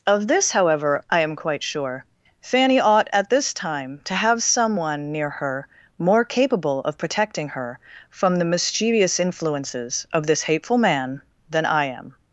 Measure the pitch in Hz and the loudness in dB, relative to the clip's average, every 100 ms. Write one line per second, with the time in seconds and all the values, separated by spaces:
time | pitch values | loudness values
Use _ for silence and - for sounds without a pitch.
0 | - 208 208 359 - 214 175 151 147 143 | 2 2 4 2 2 2 2 2 2 -2
1 | - 175 156 151 160 143 - 156 135 127 | 0 0 0 -2 -4 -4 -6 -6 -6 -8
2 | - _ _ _ - 254 262 262 214 214 | -14 _ _ _ -2 2 4 4 6 4
3 | - 202 196 254 - - 170 143 131 143 | 4 0 2 0 0 -6 -6 -6 -8 -12
4 | - 190 220 233 - 247 226 202 160 147 | -6 -2 0 0 0 2 2 0 -2 -4
5 | 147 151 147 - 143 135 - _ _ - | -4 -4 -4 -4 -6 -6 -10 _ _ -2
6 | 170 220 240 240 269 208 156 135 143 151 | 2 2 2 0 0 0 0 -2 -4 -4
7 | 165 - 214 180 147 135 120 131 - - | -4 -2 -2 -4 -8 -8 -10 -10 -20 -20
8 | - - 190 180 170 175 - - 220 226 | -20 -2 0 2 0 0 -2 -2 0 2
9 | 180 - 180 175 160 143 139 127 120 - | 2 0 -2 -2 -4 -4 -6 -10 -8 -8
10 | - 160 151 151 - 156 - 240 214 143 | -4 -2 0 0 0 -2 0 2 2 2
11 | 131 135 _ _ _ 160 160 156 139 123 | -2 -8 _ _ _ -2 0 0 -2 -6
12 | 127 _ _ | -16 _ _